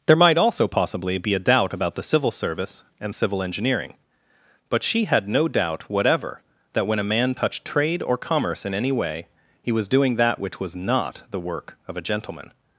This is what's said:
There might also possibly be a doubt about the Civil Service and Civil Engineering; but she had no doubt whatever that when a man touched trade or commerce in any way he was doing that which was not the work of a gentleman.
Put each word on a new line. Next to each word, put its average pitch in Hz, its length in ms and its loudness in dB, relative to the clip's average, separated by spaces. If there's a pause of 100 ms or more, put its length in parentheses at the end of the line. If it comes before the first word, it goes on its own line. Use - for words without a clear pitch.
There 156 80 8
might 165 220 6
also 185 300 2
possibly 92 500 -2
be 98 160 0
a 95 60 2
doubt 110 340 2
about 92 220 -2
the 90 80 -6
Civil 139 280 2
Service 90 520 -6 (160)
and 104 140 -6
Civil 98 300 -2
Engineering; 98 520 -2 (720)
but 117 140 0
she 226 220 0
had 120 220 2
no 139 220 2
doubt 90 400 -2
whatever 107 520 0 (320)
that 104 140 0
when 107 120 0
a 101 40 -2
man 117 320 0
touched - 320 -2
trade 160 380 -2
or 123 160 0
commerce 131 460 -2
in 98 100 -2
any 123 180 0
way 85 340 -2 (360)
he 120 100 -2
was 107 160 0
doing 131 280 4
that 117 220 2
which 98 220 -6
was 90 160 -4
not 95 560 -2
the 98 80 -4
work 87 480 -8
of 87 100 -8
a 90 40 -6
gentleman. 95 520 -6 (260)